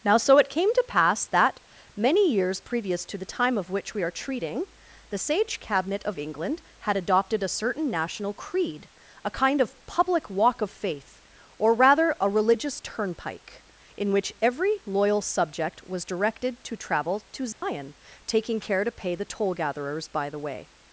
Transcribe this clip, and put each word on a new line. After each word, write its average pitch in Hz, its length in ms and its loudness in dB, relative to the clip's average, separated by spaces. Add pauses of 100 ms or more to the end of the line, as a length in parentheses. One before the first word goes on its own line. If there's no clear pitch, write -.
Now 208 140 4
so 262 220 8
it 277 100 4
came 392 240 2
to 494 140 4
pass 180 400 2
that, 190 320 2 (360)
many 320 360 4
years 185 280 2
previous 202 460 -4
to - 140 -10
the 190 60 -8
time 247 320 0
of 180 120 -4
which 190 240 -4
we 214 80 -4
are 170 100 -2
treating, 240 540 -4 (460)
the 202 80 -4
sage 392 400 -2
Cabinet 190 460 -2
of 180 120 -4
England 156 460 -6 (160)
had 202 180 -2
adopted 196 460 2
a 190 60 -2
certain 254 420 -2
national 196 420 -4
creed, 185 560 -4 (340)
a 214 60 -2
kind 269 320 2
of - 240 -2
public 359 420 0
walk 208 340 2
of 208 100 -2
faith, - 500 -8 (380)
or 220 160 4
rather 277 440 6
a 202 120 2
religious 220 500 2
turnpike, - 880 -8 (320)
in 202 160 0
which 196 280 0
every 330 440 2
loyal 202 360 2
subject 165 640 -4
was 180 200 -8
directed 220 580 -2
to 220 140 -8
travel 165 440 -2 (120)
to 269 120 -6
Zion, 151 500 -8 (300)
taking 220 360 0
care 202 240 0
to 233 80 -2
pay 180 240 -4
the 196 80 -6
toll 196 280 -2
gatherers 147 540 -4
by 147 220 -4
the 151 100 -8
way. 139 300 -8 (240)